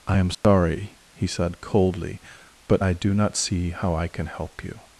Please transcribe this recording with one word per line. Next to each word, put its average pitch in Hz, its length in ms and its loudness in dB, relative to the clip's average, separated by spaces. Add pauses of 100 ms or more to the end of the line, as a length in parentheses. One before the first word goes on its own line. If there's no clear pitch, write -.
"I 98 100 2
am 90 140 4
sorry," 95 680 2 (140)
he - 140 -4
said 87 340 -4
coldly, 92 600 0 (460)
"but 98 160 2
I 92 100 2
do 98 220 0
not 104 200 2
see 87 360 -2
how 87 240 -2
I 82 140 -2
can - 180 -6
help - 360 -10
you." - 200 -12 (180)